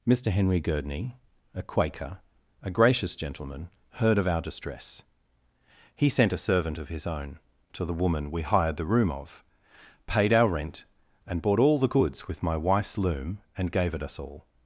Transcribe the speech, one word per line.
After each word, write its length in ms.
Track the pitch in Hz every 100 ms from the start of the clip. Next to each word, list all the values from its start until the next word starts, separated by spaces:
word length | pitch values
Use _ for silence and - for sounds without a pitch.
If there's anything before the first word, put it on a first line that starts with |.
Mister 280 | - 123 113
Henry 280 | 92 95 90
Gurdney, 540 | 82 76 71 73 123 - _ _ _
a 80 | 90
Quaker, 600 | - - 80 - 71 95 _ _ _ _
a 80 | 98
gracious 440 | 90 117 127 90
gentleman 540 | - 73 69 71 69 85 _ _
heard 220 | - 113 101
of 100 | 92
our 140 | 85
distress, 640 | 80 - - 69 - - _ _ _ _ _ _ _ - -
he 140 | - 143
sent 240 | - 110
a 40 | 90
servant 420 | - 92 80 76
of 100 | 76
his 160 | 82
own 320 | - 78 71 - _ _ _
to 120 | -
the 80 | 85
woman 380 | 82 90 78 73
we 100 | 82
hired 360 | 78 101 80 78
the 80 |
room 260 | 80 117 98
of, 320 | 69 69 - _ _ _ - - _ -
paid 260 | 110 104
our 140 | 113 113
rent, 380 | 80 76 - - _ _ _ -
and 140 | 87
bought 180 | 104 101
all 180 | 139 147
the 120 | 143
goods 380 | 104 80 - -
with 140 | -
my 160 | 85 80
wife's 400 | 85 98 104 -
loom 420 | 92 73 73 104 _
and 160 | - 90
gave 220 | 95 90
it 80 | 76
us 160 | 76 -
all. 300 | 69 73 _ _